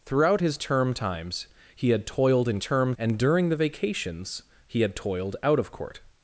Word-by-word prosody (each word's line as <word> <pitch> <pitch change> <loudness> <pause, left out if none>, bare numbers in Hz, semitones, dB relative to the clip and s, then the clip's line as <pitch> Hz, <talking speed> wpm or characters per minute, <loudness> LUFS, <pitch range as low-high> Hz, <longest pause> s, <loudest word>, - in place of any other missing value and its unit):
Throughout 160 +9 +3
his 160 -4 +1
term 130 -3 +1
times 90 -7 -5 0.3
he 125 - 0
had 110 -2 +2
toiled 130 +1 +3
in 110 -4 0
term, 130 +5 +1
and 115 -1 -1
during 165 +8 +4
the 160 - +1
vacations 150 - -3 0.2
he 115 - -1
had 105 -4 0
toiled 95 -1 -4
out 150 +2 +4
of - - -6
court. - - -11
125 Hz, 185 wpm, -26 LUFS, 105-150 Hz, 0.3 s, during